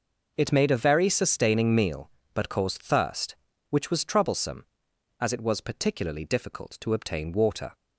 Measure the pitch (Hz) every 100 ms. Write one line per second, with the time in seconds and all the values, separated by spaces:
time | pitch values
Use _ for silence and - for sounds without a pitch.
0 | _ _ _ - 143 143 143 127 147 151
1 | 196 - 160 - 113 110 113 113 98 69
2 | 69 _ _ - - - 95 - - 139
3 | 85 - - - _ _ _ 147 - 170
4 | - 214 175 95 - 65 - _ _ _
5 | _ _ 120 120 113 107 - - 214 -
6 | 85 76 80 123 - - - - - 90
7 | - 80 80 92 110 - - - _